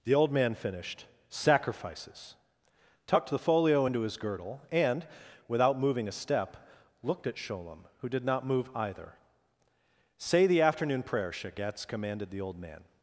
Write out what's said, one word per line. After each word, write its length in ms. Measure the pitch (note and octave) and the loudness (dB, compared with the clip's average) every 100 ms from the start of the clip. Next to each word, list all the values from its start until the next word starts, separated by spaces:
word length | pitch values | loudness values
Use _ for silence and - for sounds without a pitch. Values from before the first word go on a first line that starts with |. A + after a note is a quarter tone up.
The 120 | A2+ | 4
old 160 | C#3 D#3 | 4 4
man 240 | C#3 B2 | 2 0
finished 500 | A2+ G#2+ F2+ - - - _ _ | 0 -6 -6 -10 -12 -16 _ _
"Sacrifices," 1040 | - - C#3+ - - F2+ D#2 - - - - _ _ _ _ _ _ - | -2 4 4 2 -8 -10 -12 -16 -18 -20 -20 _ _ _ _ _ _ 0
tucked 220 | E3+ - | 0 2
the 100 | C#3+ | -2
folio 460 | - E3 D#3 C#3+ | 4 4 6 4
into 180 | C3 B2 | 4 0
his 160 | A2 - | -2 -4
girdle, 440 | G#2+ F#2+ F2 C3+ - | -6 -6 -8 -12 -4
and, 360 | D#3+ C#3+ C3+ - - - - - | 0 2 0 -6 -20 -20 -20 -4
without 320 | A#2+ B2+ C3 | 4 4 4
moving 280 | C#3 B2 G#2+ | 2 0 -2
a 40 | |
step, 460 | - - C3+ F#2+ - - - _ _ | -6 -2 -2 -2 -10 -20 -20 _ _
looked 240 | B2 F3+ C3 | -4 -4 -6
at 80 | |
Sholem, 500 | - - G2 E2+ D#2+ E2 _ | -8 -8 -8 -8 -16 -20 _
who 80 | B2 | -6
did 140 | C3 | -2
not 220 | B2 C3 | 0 -2
move 240 | C3 C3 B2 | 0 -2 -2
either. 400 | A#2+ G#2 F2+ E2 - _ _ _ _ _ _ _ _ _ _ | -4 -6 -6 -16 -20 _ _ _ _ _ _ _ _ _ _
"Say 300 | - F3 F#3+ | 2 4 6
the 140 | E3+ | 6
Afternoon 420 | D#3 D3+ D3+ C3 | 6 4 -2 -2
Prayer, 280 | - A#2+ F2+ | -2 -2 -2
Shegetz!" 540 | - G2+ F#2 G#2 - - | -6 -10 -6 -6 -6 -8
commanded 440 | A2+ G#2 G#2 G2 | -6 -6 -6 -8
the 100 | G2 | -6
old 180 | F#2+ F2 | -8 -8
man. 240 | F2 D2+ - _ | -12 -14 -20 _